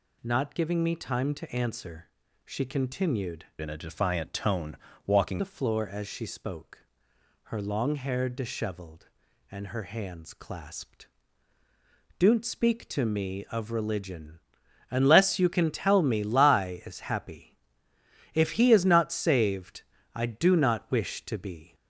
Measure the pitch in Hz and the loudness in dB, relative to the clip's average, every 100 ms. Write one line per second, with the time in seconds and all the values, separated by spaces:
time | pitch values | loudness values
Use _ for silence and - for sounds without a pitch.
0 | _ _ 120 120 143 - 160 170 165 165 | _ _ -2 -2 0 -2 0 2 0 -2
1 | - 123 135 147 - 123 120 - 87 82 | -2 -2 0 -4 -6 -2 -2 -4 -12 -14
2 | - _ _ _ _ - 127 139 131 - | -16 _ _ _ _ -6 -2 -2 -2 -2
3 | 185 113 92 82 - - 78 76 82 - | 0 0 -2 -6 -14 -10 -8 -6 -10 -2
4 | 95 87 78 - 107 92 78 73 - - | 0 0 -4 -2 0 0 -4 -10 -20 -14
5 | - 101 92 92 95 - 123 110 101 101 | 2 4 4 -2 -6 -4 -2 -2 -2 -6
6 | 104 - 107 - 107 82 - - _ _ | -8 -8 -10 -8 -8 -10 -12 -20 _ _
7 | _ _ _ _ _ 110 101 104 127 147 | _ _ _ _ _ -6 -2 -2 -2 -2
8 | 131 127 127 127 123 - 101 87 82 80 | -4 -2 -4 -4 -8 -4 -6 -6 -14 -18
9 | _ _ _ _ _ 101 101 113 95 113 | _ _ _ _ _ -10 -8 -8 -8 -8
10 | 95 85 80 - - 87 78 - - _ | -8 -8 -14 -18 -10 -10 -10 -14 -16 _
11 | - _ _ _ _ _ _ _ _ _ | -20 _ _ _ _ _ _ _ _ _
12 | _ _ 196 233 - - 233 233 - - | _ _ 4 4 -2 0 0 0 -4 -2
13 | 117 104 95 95 - 113 107 113 107 104 | 0 0 -2 -6 -6 -6 -4 -4 -2 -4
14 | 95 85 76 80 _ _ _ _ _ 127 | -4 -10 -12 -18 _ _ _ _ _ 2
15 | 135 165 190 - 180 180 160 - 196 202 | 8 8 6 0 2 2 0 0 2 4
16 | 151 110 104 127 143 117 92 87 - - | 4 0 0 4 6 4 0 -8 -12 -14
17 | - 110 - 78 - _ _ _ _ _ | -6 -6 -6 -16 -18 _ _ _ _ _
18 | _ _ _ 160 160 - 247 214 180 170 | _ _ _ 0 0 4 6 6 8 4
19 | 160 - 170 131 107 98 92 - _ _ | 2 -2 2 4 2 0 -8 -20 _ _
20 | _ 113 120 107 175 180 131 110 _ 123 | _ -6 -6 2 4 6 4 2 _ -2
21 | 98 - - 104 95 82 78 _ | -2 -8 -8 -6 -6 -10 -16 _